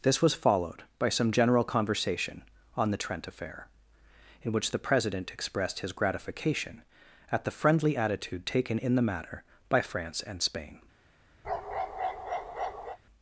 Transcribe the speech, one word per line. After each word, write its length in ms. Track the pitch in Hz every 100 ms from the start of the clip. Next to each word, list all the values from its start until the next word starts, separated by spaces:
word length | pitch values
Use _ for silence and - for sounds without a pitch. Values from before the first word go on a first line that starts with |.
This 180 | 131 135
was 120 | 165
followed 500 | - 127 98 85 - - _
by 120 | 120
some 220 | - 113
general 320 | 113 120 123
conversation 800 | 113 120 107 104 - 87 - - - - _
on 160 | - 107
the 60 | 98
Trent 300 | - 87 -
affair, 400 | - 78 - - _ _ _ - - - -
in 100 | 120
which 200 | 107 -
the 80 | 101
President 520 | - 135 107 95 92
expressed 480 | - - 101 92 -
his 120 | 95
gratification 920 | - 101 90 - - 156 - - - _ _ - - -
at 140 | 113
the 60 | -
friendly 460 | - 151 160 151
attitude 500 | 131 110 98 - 90
taken 340 | - 127 - 113
in 160 | 127
the 60 | 127
matter 420 | 113 87 - - _ _ _
by 140 | 131
France 400 | - 92 82 -
and 200 | - 95
Spain. 400 | - 82 76 - - _ _ _ _ _ - - - - - - - - - - - - - - - - _ _